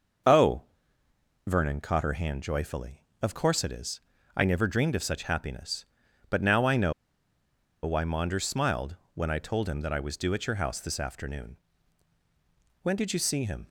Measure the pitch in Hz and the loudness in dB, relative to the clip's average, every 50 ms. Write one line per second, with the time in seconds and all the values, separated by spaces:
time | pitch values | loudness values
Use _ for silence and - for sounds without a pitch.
0 | _ _ _ _ _ 127 143 156 127 76 58 - - _ _ _ _ _ _ _ | _ _ _ _ _ 8 8 8 8 6 4 -2 -8 _ _ _ _ _ _ _
1 | _ _ _ _ _ _ _ _ _ 98 90 87 80 73 71 73 - - 87 80 | _ _ _ _ _ _ _ _ _ 0 2 2 2 2 0 -2 -2 0 0 0
2 | - 76 73 78 85 78 71 67 65 - 85 71 80 - - 69 62 67 71 - | 2 0 -2 -2 -2 -2 -4 -4 -4 -2 -2 -2 -2 -4 -6 -8 -8 -10 -14 -18
3 | _ _ _ _ - 107 - - - 160 165 - - 71 62 60 62 - - - | _ _ _ _ -4 -4 -4 0 0 0 0 0 -4 -4 -6 -8 -8 -10 -10 -10
4 | _ _ _ _ _ _ _ - 98 92 90 85 110 98 - 113 139 165 131 92 | _ _ _ _ _ _ _ 2 4 4 4 4 2 0 2 0 0 2 0 -2
5 | - - - - - - 85 78 - 76 64 - - - - - - _ _ _ | -2 -2 -4 -4 -2 -2 -2 -2 -2 -6 -8 -8 -8 -8 -8 -8 -8 _ _ _
6 | _ _ _ _ _ _ - 95 95 101 104 113 123 131 135 127 101 82 76 _ | _ _ _ _ _ _ 0 2 4 6 6 6 4 4 4 4 4 2 2 _
7 | _ _ _ _ _ _ _ _ _ _ _ _ _ _ _ _ - 82 80 78 | _ _ _ _ _ _ _ _ _ _ _ _ _ _ _ _ -4 0 0 0
8 | 82 82 80 80 85 90 92 98 - - - 135 143 135 80 62 67 73 87 - | 0 0 0 0 0 0 0 -2 -4 -4 -2 -2 0 0 0 -2 -4 -8 -10 -14
9 | _ _ _ - 85 80 78 78 - - 110 110 110 90 73 73 76 76 76 71 | _ _ _ -4 -2 0 0 -2 -2 -2 -2 -2 0 -2 -2 -4 -2 -2 -2 -2
10 | 69 71 71 - - 90 95 107 - - 113 101 82 67 - - - 82 - - | -4 -6 -6 -2 -2 -2 -2 -2 -2 -4 -2 -2 -2 -4 -4 -6 -8 -8 -6 -4
11 | 73 65 - - - 67 71 69 58 57 65 _ _ _ _ _ _ _ _ _ | -6 -6 -6 -8 -10 -8 -8 -8 -10 -12 -16 _ _ _ _ _ _ _ _ _
12 | _ _ _ _ _ _ _ _ _ _ _ _ _ _ _ _ _ 170 190 202 | _ _ _ _ _ _ _ _ _ _ _ _ _ _ _ _ _ -2 -2 0
13 | 220 196 - 175 - - - 143 131 101 76 58 55 - | -2 -2 -2 -2 -2 -2 -2 -2 -2 -4 -4 -6 -8 -14